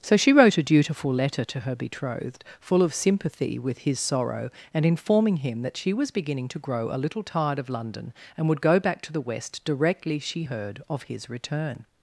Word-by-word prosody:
So 210 - +6
she 275 +8 +7
wrote 240 -9 +9
a 165 - +4
dutiful 150 -1 +3
letter 130 0 0
to 135 - -7
her 130 +1 -4
betrothed, - - -7 0.2
full 185 0 +3
of 170 -5 +3
sympathy 195 -4 0
with 130 -1 -5
his 140 -4 -1
sorrow, 125 -3 -1 0.2
and 160 0 +1
informing 205 +5 +4
him 125 -6 -5
that 130 - -6
she 190 - -1
was 280 +6 -1
beginning 145 - -4
to 170 - -8
grow 120 -5 -4
a - - -3
little 160 +11 -4
tired 150 -6 -1
of 130 -2 -8
London, 115 -2 -8 0.2
and 160 0 0
would 155 -2 +1
go 165 +5 +6
back 190 -3 -1
to 160 - -10
the 155 - -2
West 120 -4 -8
directly 160 +1 0
she 150 +4 -5
heard 115 -5 -7
of 145 -4 -5
his - - -11
return. 125 +1 -6
150 Hz, 210 wpm, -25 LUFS, 130-170 Hz, 0.2 s, wrote